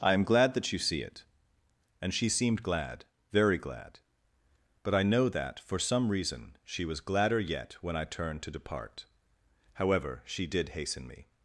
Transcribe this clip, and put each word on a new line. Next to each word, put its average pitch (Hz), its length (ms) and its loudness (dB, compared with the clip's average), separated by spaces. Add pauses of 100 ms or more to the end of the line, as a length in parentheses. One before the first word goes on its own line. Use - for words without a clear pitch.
I 95 120 6
am 95 100 6
glad 123 320 6
that - 180 -2
you 90 60 -4
see 80 220 -2
it." - 220 -12 (760)
And 90 120 -2
she 117 160 0
seemed 113 340 0
glad, 76 420 -4 (260)
very 101 260 6
glad. 65 420 -10 (800)
But 101 140 0
I 98 80 6
know 117 260 4
that 69 300 -4
for - 180 -6
some 123 320 0
reason 73 540 -4
she - 220 -6
was 80 160 -4
gladder 107 380 0
yet 80 420 -6
when 87 140 -6
I 80 100 -2
turned 80 380 -8
to - 80 -12
depart. - 560 -12 (680)
However, 87 500 0
she - 220 -6
did 82 240 -2
hasten 71 380 -8
me. - 220 -18 (160)